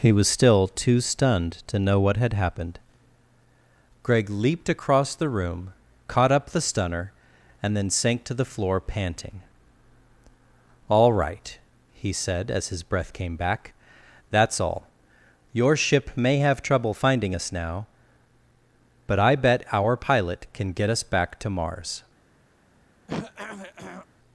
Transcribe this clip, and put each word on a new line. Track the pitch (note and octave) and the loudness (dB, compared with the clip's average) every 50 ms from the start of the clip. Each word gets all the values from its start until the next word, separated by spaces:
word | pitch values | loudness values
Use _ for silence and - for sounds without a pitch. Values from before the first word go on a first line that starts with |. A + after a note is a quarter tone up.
He | - A#2 | 6 6
was | G#2+ G2+ G2 | 6 6 4
still | - - - C3+ B2 A2 G2 F#2+ | 2 2 4 6 6 6 6 4
too | F#2+ - - - C3 A#2+ B2 | 2 -2 -2 0 2 2 2
stunned | B2 - - - C#3+ C3 A2+ F2+ E2+ E2+ E2 - - | 2 -2 -2 0 2 2 2 2 0 -4 -6 -10 -12
to | - - | -4 -2
know | G#2 G2 G2 G2+ G2+ | 0 2 2 2 4
what | G2 G2 G2+ | 2 2 2
had | G#2+ B2 A2+ G#2+ | 0 0 0 0
happened. | G2+ F#2+ F2 - - E2+ E2+ E2+ - _ _ _ _ _ _ _ _ _ _ _ _ _ _ _ _ _ _ _ _ _ _ _ _ | 0 -2 -2 -2 -4 -10 -10 -10 -14 _ _ _ _ _ _ _ _ _ _ _ _ _ _ _ _ _ _ _ _ _ _ _ _
Greg | - - A#2+ A2+ G#2+ G2 | 0 2 2 2 2 0
leaped | G#2 G2+ G#2+ C3+ E3 E3 - | -4 0 0 0 0 0 -4
across | - E3 - - - C#3 C3+ C#3 - - | -4 -4 -4 0 2 2 2 2 0 -4
the | - E3 D3 | -4 -4 -2
room, | B2 G2+ F2+ F2 E2+ F2 F#2 F#2 - _ _ _ _ _ _ | 0 -2 -2 -2 -4 -8 -10 -14 -18 _ _ _ _ _ _
caught | - - B2+ B2 C3 | -2 2 2 4 4
up | C3+ C#3+ - - | 4 2 0 -2
the | - E3+ | -6 -4
stunner, | - - - A2+ F#2 F2 E2+ E2+ F2 G2+ _ _ _ _ _ _ _ _ _ _ | -4 -2 -2 -2 -2 -2 -4 -6 -6 -8 _ _ _ _ _ _ _ _ _ _
and | - G2+ G#2 | -4 -2 0
then | G#2 G2 F#2+ | 0 0 0
sank | - - - A#2+ A#2 A#2+ _ | -2 0 0 0 -2 -2 _
to | - B2 | -8 -4
the | A#2+ C3 - | -4 -4 -4
floor | - - G2+ F#2 F#2+ F#2+ | -4 -4 -2 0 0 -2
panting. | - - - G#2+ G2 F2 D#2+ - - - - F#2+ - _ _ _ _ _ _ _ _ _ _ _ _ _ _ _ _ - _ _ _ _ _ _ _ _ _ _ _ - | -2 -4 -4 -4 -4 -4 -6 -8 -12 -14 -16 -16 -20 _ _ _ _ _ _ _ _ _ _ _ _ _ _ _ _ -20 _ _ _ _ _ _ _ _ _ _ _ 2
"All | G#2+ G#2+ A#2 B2 A2+ | 4 6 6 6 4
right," | G2 D#2 D2+ F#2 - _ - - - _ _ _ _ _ _ _ | 2 0 -2 -6 -12 _ -18 -18 -18 _ _ _ _ _ _ _
he | - - G2+ | -8 -6 -6
said | F#2 - - - F2+ F2 G2 - | -4 -4 -4 -4 -4 -4 -2 -2
as | - F#2+ - - | -4 -4 -4 -4
his | F#2+ E2+ | -8 -10
breath | E2 _ G2+ F#2 E2 - - | -6 _ -4 -4 -4 -6 -8
came | - F2+ F2 E2+ | -8 -8 -8 -6
back, | D#2 F2 F2 G#2+ - _ - _ _ _ _ - - - - - - _ _ | -4 -2 -2 -2 -4 _ -20 _ _ _ _ -20 -20 -20 -20 -20 -20 _ _
"that's | - G#2+ A2+ - - - | 2 2 2 2 2 -4
all. | F#2+ E2 E2+ F2+ - _ _ _ _ _ _ _ _ _ _ _ _ _ | -2 -2 -4 -6 -10 _ _ _ _ _ _ _ _ _ _ _ _ _
Your | - A2+ A#2+ C#3 D#3 | -2 2 2 4 2
ship | D3 - - D3 C#3 - - - | 2 2 2 2 2 0 -2 -4
may | A#2+ A#2+ B2+ C#3+ C#3 | 0 0 2 2 2
have | C#3+ C#3+ C#3 - - | 2 0 0 -2 0
trouble | - C#3+ C3 A#2 A2 G2+ | 0 0 2 2 -2 -2
finding | - - C3 C3+ A#2+ G#2+ F#2+ F#2 | 2 2 2 2 2 0 -2 -2
us | F2 - - | -4 -6 -6
now... | G2 F2 E2 E2 E2 G2 A2 _ _ _ _ _ _ _ _ _ _ _ _ _ _ _ _ _ _ _ _ _ _ _ _ | -6 -6 -6 -6 -6 -8 -10 _ _ _ _ _ _ _ _ _ _ _ _ _ _ _ _ _ _ _ _ _ _ _ _
but | - G#2 F#2+ | -2 0 4
I | G2+ A#2+ C#3+ | 4 4 4
bet | C#3 B2+ B2 A#2+ B2+ - - - | 4 4 2 2 2 0 -2 -2
our | G#2 G2+ A2+ B2 | 0 2 2 0
pilot | - - - C#3 A#2 F#2+ E2+ F2+ - - - - | -2 0 0 2 2 2 -2 -6 -8 -10 -18 -8
can | - G#2 F#2+ | -6 -6 -6
get | F2 - G#2 G#2 | -2 -2 -2 0
us | A#2 - - | -2 -2 -4
back | - - F#2 F2 - - _ | -2 0 0 0 -2 -6 _
to | - A2 | -8 -6
Mars." | G2 F2+ E2 E2 E2+ F#2 F2 - - - _ _ _ _ _ _ _ _ _ _ _ _ _ _ _ _ _ _ _ _ _ - - E3+ A3+ - _ - G3+ A3 G#3 G3 G3 F3+ _ - F3+ F#3+ F3+ F#3+ F3+ _ _ _ _ _ | -4 -4 -4 -6 -6 -10 -12 -12 -14 -14 _ _ _ _ _ _ _ _ _ _ _ _ _ _ _ _ _ _ _ _ _ -8 -8 -8 -8 -10 _ -16 -14 -14 -14 -16 -16 -18 _ -18 -18 -16 -16 -18 -20 _ _ _ _ _